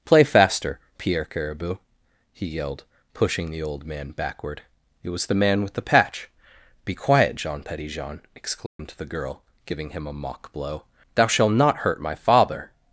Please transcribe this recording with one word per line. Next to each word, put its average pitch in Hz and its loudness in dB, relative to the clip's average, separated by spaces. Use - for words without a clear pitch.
"Play 156 8
faster, 95 4
Pierre 85 -2
Caribou!" 78 -6
he - -8
yelled, 73 -8
pushing 90 -2
the 80 -8
old 73 -8
man 73 -10
backward. 73 -8
It 90 -8
was 87 -6
the 101 0
man 101 2
with 101 -6
the - -4
patch! - 2
"Be 92 -4
quiet, 127 2
Jean 76 -8
Petitjean!" 76 -10
exclaimed - -12
the 78 -8
girl, 67 -8
giving 76 -6
him 78 -8
a 73 -10
mock 71 -12
blow. 73 -8
"Thou 113 6
shalt 110 2
not 135 2
hurt - -2
my 76 -6
father!" - 2